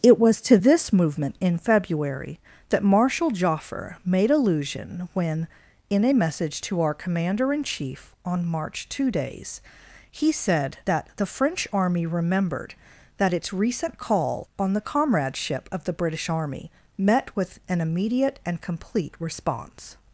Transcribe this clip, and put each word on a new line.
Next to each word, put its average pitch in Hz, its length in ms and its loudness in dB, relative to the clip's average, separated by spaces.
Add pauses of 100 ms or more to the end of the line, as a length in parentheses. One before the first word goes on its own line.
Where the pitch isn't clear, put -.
It 240 140 10
was 226 240 4
to - 160 6
this 247 380 4
movement 151 480 2
in 175 160 2
February 156 800 0 (300)
that - 160 2
Marshal 240 460 4
Joffre 180 640 -4 (100)
made 185 260 2
allusion 180 800 -2
when, 165 340 -4 (420)
in 202 160 2
a 269 80 4
message 170 500 0
to 175 200 -2
our 151 120 0
Commander 185 580 -2
in 294 120 -2
Chief - 440 -8 (160)
on 175 220 -2
March 160 440 -6
two 269 200 -2
days, - 500 -6 (520)
he 311 200 2
said 147 540 0
that 165 300 -2
"the 196 120 -2
French - 460 -2
army 180 340 0
remembered 170 680 -2 (440)
that 190 140 2
its 170 200 -4
recent 240 440 -2
call 135 520 -2 (100)
on 190 140 0
the 208 80 0
comradeship 160 880 -2
of 170 140 -6
the 175 80 -2
British 160 360 -4
army 160 440 -4 (260)
met 208 380 2
with 185 320 -4
an 175 120 0
immediate 220 640 -2
and 175 160 -6
complete 170 600 -6
response." - 760 -8 (180)